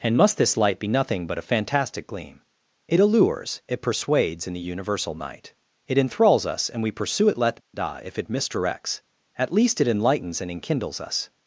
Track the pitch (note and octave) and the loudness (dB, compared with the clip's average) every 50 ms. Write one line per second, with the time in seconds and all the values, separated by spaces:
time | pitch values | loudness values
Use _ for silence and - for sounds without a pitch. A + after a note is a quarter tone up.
0 | - A2+ A2+ C3 F#3 G#3 - - B2+ - - A2+ G#2+ G#2 F#2+ - - G2+ A2+ C3 | 2 2 6 6 6 4 6 2 0 2 2 2 2 2 2 0 -2 0 0 0
1 | C#3+ - A2+ F2+ E2+ E2 F2 E2+ - - B2 A2 G#2 - C#3+ C#3+ C3+ - - F2 | 0 0 -2 -4 -2 -4 -6 -6 -2 0 0 0 0 0 0 0 0 -2 -6 -10
2 | D#2+ - A2 F#2 D#2+ C#2+ C#2 - _ _ _ _ _ _ _ _ _ - E3+ E3+ | -10 -8 -10 -10 -10 -12 -16 -20 _ _ _ _ _ _ _ _ _ 0 2 4
3 | G3+ G#3 G#3+ A#3 D#3+ F#2+ D2 G1+ - - - - _ - B2+ - - B2+ A2 - | 4 4 6 6 4 4 4 -2 -6 -10 -12 -12 _ -8 -8 -4 -2 -2 -2 -2
4 | - - D3+ C#3+ G#2 E2 E2 E2 - F#2+ F2+ F2+ F2 F2+ F2+ F#2 F#2+ G#2 G#2 F#2 | 0 0 2 2 2 0 -2 -6 -8 -8 -6 -6 -6 -6 -6 -6 -2 -2 -2 -2
5 | - E2+ D#2 D#2+ D2 C2+ A#1 - - - _ _ _ _ _ _ _ - C3 C3+ | -2 -6 -6 -8 -8 -10 -10 -14 -20 -20 _ _ _ _ _ _ _ 0 2 2
6 | C3+ B2+ - - A3+ G#3 D3 G#2+ - E2+ D#2 - - - - A#2 A2 A2 G#2 - | 2 2 2 4 6 6 6 6 2 -2 -4 -4 -6 -4 -4 -2 -2 -2 -2 -2
7 | G#2+ - - - G#3+ G#3+ - B2 A#2+ A#2 - - _ _ - G#2 F#2 D#2 D2 B1+ | -4 -4 0 2 2 2 4 2 0 0 0 -4 _ _ -8 -6 -6 -6 -6 -8
8 | - F#2 - - F2+ - A2 C3+ - - - G2+ F2+ F2 - - - - - - | -12 -8 -6 -6 -4 -4 -4 -4 -4 -4 -2 -2 -2 -2 -2 -4 -8 -10 -10 -10
9 | _ _ _ _ _ _ _ - B2+ - D#3+ G#3 A#3+ A#3 - - C#3+ B2 A2 G#2 | _ _ _ _ _ _ _ -4 -4 0 2 2 2 2 2 0 0 2 2 2
10 | G#2+ B2 C#3+ - - F2 E2 - F#2+ F2 F2 F2 - - D#3+ B2+ G#2 D#2 - - | 2 2 2 2 -2 -8 -8 -6 -6 -6 -8 -8 -4 -2 -2 -2 -2 -4 -6 -10
11 | E2 E2 - - - - _ _ _ | -10 -6 -6 -8 -8 -8 _ _ _